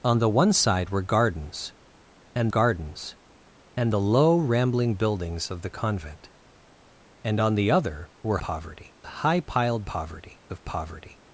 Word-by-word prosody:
On 120 -1 +4
the 115 -1 +3
one 170 - +5
side 90 - +4
were 100 -1 -2
gardens 95 -8 -1 0.6
and 120 -2 0
gardens 110 -9 -1 0.6
and 120 -2 0
the 105 -2 +1
low 135 +12 +5
rambling 120 -4 +2
buildings 90 -6 -2
of 90 -2 -9
the 95 - -7
convent, 90 -9 -6 0.9
and 110 -1 -1
on 110 0 +3
the 105 0 +2
other - - 0
were - - -1
poverty 80 -1 -10
high 165 +4 0
piled 120 -6 -1
poverty 80 0 -10
of - - -11
poverty. - - -10
110 Hz, 145 wpm, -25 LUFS, 90-120 Hz, 0.9 s, one